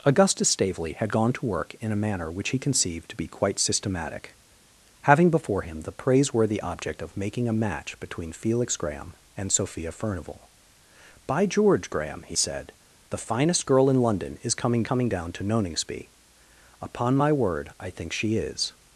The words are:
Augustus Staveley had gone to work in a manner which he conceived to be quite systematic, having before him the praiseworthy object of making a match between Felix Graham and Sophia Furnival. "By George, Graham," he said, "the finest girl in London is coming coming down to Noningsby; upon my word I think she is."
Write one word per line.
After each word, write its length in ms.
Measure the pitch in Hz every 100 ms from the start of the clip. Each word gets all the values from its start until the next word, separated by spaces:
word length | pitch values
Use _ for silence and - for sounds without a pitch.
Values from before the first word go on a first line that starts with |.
Augustus 460 | 143 139 190 - -
Staveley 440 | - 98 87 82
had 180 | 78 107
gone 200 | 110 113
to 140 | 131
work 300 | 127 85 - -
in 120 | 110
a 100 | 104
manner 300 | 107 95 80
which 180 | 90 -
he 80 | 131
conceived 500 | 147 131 92 82 -
to 60 |
be 120 | - 80
quite 320 | - 101 98
systematic, 760 | - 98 104 90 78 - - - _ _ _ _ _ _
having 280 | - 147 175
before 320 | 156 - 95
him 200 | 85 80
the 100 | 78
praiseworthy 680 | - - 131 143 117 110 107
object 420 | 87 - - 78
of 120 | 80
making 320 | - 101 123 120
a 60 |
match 460 | 110 110 76 - -
between 320 | - - 82
Felix 440 | - 110 117 120
Graham 400 | - 78 71 85 - _ -
and 140 | 95
Sophia 400 | - 95 - 80
Furnival. 580 | - 110 92 - - - _ _ _ _ - - - -
"By 180 | 139
George, 460 | 196 208 208 139 -
Graham," 320 | 82 76 71
he 140 | - 85
said, 360 | - 71 65 - _ _ _
"the 140 | 101
finest 400 | - 113 156 175
girl 240 | - 135 135
in 120 | 131
London 380 | 120 98 71 -
is 120 | 120
coming 280 | - 127 117
coming 260 | 107 127 123
down 240 | 95 85
to 120 | -
Noningsby; 640 | 98 113 95 78 - - - _ _ _ _ - - -
upon 340 | - - 120 135
my 160 | 147
word 400 | 147 104 78 73 -
I 100 | 95
think 220 | - 85
she 240 | - 107 110
is." 380 | 65 - - - _